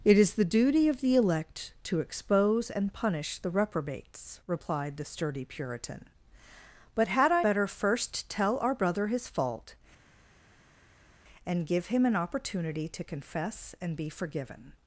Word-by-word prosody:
"It 205 -1 +9
is 205 -3 +7
the 210 - +3
duty 270 - +5
of 290 -3 +1
the 260 -1 +4
elect 170 -10 +1
to 175 - -1
expose 210 +8 +2
and 200 -1 -2
punish 160 -10 -2
the 180 - -5
reprobates," 170 -8 -4
replied 150 -5 -4
the 150 - -7
sturdy 145 -4 -5
Puritan. 120 -5 -9 0.9
"But 225 0 +3
had 265 - +5
I 345 0 +5
better 205 -4 +3
first 205 +4 -1
tell 205 +4 +1
our 245 +4 +1
brother 205 -1 0
his 245 +2 -2
fault, 120 -4 -4 1.7
and 175 -3 -2
give 175 0 0
him 250 +3 +3
an 240 -4 +4
opportunity 170 - -3
to 175 - -9
confess 165 - -7
and 170 -3 -5
be 155 -1 -6
forgiven?" 150 - -8
185 Hz, 150 wpm, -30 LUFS, 155-220 Hz, 1.7 s, It